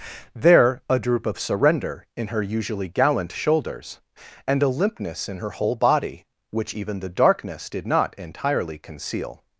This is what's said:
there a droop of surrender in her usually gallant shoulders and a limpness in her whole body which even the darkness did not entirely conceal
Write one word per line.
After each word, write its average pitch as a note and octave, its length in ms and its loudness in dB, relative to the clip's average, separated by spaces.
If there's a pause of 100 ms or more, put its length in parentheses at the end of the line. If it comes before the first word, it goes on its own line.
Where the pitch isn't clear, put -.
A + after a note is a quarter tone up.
(320)
there B2+ 560 6
a C3 80 4
droop A#2+ 300 0
of G#2 120 -2
surrender G#2 680 2 (100)
in A2+ 120 -4
her G#2+ 140 -2
usually G2+ 460 -4
gallant A#2+ 440 0
shoulders C3+ 680 -4 (480)
and C#3 140 2
a C#3 80 4
limpness B2+ 580 -2
in F#2+ 120 -8
her G#2 100 -4
whole A2+ 260 -2
body A#2 480 2 (280)
which G#2+ 220 -4
even G2+ 280 -6
the F#2 100 -6
darkness G#2 580 0
did F#2+ 220 -8
not C#3 300 0
entirely F2+ 600 -4
conceal D2 680 -8 (140)